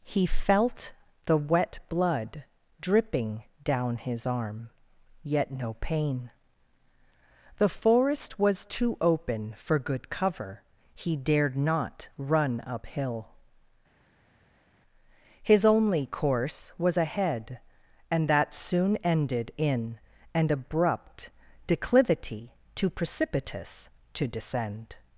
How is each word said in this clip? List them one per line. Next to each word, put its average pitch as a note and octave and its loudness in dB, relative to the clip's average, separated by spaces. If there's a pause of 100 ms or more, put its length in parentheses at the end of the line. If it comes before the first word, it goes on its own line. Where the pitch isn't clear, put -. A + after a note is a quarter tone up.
He F#3+ 0
felt - 2 (340)
the D#3+ 4
wet D#3 0
blood D3+ -2 (360)
dripping B2+ 0 (200)
down B2 0
his A#2+ -4
arm, A2+ -4 (540)
yet D3 -2
no B2 -6
pain. C#3+ -2 (1300)
The F3+ 4
forest B3+ 2
was G3+ 2
too - -2
open A#2 0
for D#3 0
good C3 -6
cover. A2+ -6 (320)
He E3 -2
dared D3 2
not C#3+ -2
run C#3 0
uphill. B2 -6 (2000)
His G#3 6
only G#3+ 4
course C3+ -2
was E3+ 2
ahead, D3 -2 (520)
and D#3+ 2
that D3 2
soon F#3+ 0
ended C#3 0
in A#2 -2 (360)
an D#3+ 2
abrupt D3+ -2 (360)
declivity E3 0 (200)
too F#3+ 0
precipitous - -4 (240)
to C#3+ -2
descend. A2+ -6 (180)